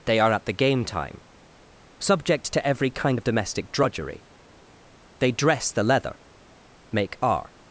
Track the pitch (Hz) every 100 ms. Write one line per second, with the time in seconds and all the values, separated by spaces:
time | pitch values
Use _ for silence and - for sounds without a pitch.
0 | - 110 113 104 - 95 135 131 110 92
1 | 69 - - - - - - - - -
2 | - 190 - 151 - 151 143 135 135 -
3 | 147 123 123 113 98 - 95 - 139 -
4 | 69 - - - - - - - - -
5 | - - 127 120 147 147 - - 107 131
6 | - - - - - - - - - 107
7 | 98 - 127 90 - - -